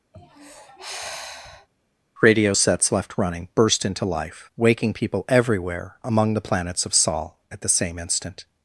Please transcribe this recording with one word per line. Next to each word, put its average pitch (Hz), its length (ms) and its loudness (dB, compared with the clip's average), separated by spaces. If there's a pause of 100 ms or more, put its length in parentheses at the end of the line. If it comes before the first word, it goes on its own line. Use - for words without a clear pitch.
(2250)
Radio 107 360 6
sets - 400 2
left - 240 -4
running 87 380 -4
burst 110 280 4
into 101 220 -2
life, 78 500 -6
waking 117 380 2
people 101 340 -4
everywhere 92 760 0
among 110 320 2
the 107 60 0
planets 90 460 -4
of 104 80 -6
Sol 80 440 0 (140)
at 101 80 -14
the - 100 -4
same 87 300 -2
instant. - 460 -8 (180)